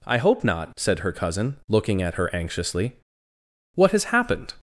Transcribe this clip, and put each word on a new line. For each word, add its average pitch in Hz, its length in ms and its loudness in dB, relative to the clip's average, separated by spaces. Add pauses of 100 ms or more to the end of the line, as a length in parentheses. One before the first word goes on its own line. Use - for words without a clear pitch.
"I 120 120 0
hope 202 260 2
not," 82 360 -2
said 90 200 0
her 87 120 -2
cousin, 98 460 -4 (100)
looking 107 340 2
at 87 140 -2
her 90 200 0
anxiously. 87 640 -4 (760)
"What 185 160 6
has 208 140 0
happened?" - 500 -2 (200)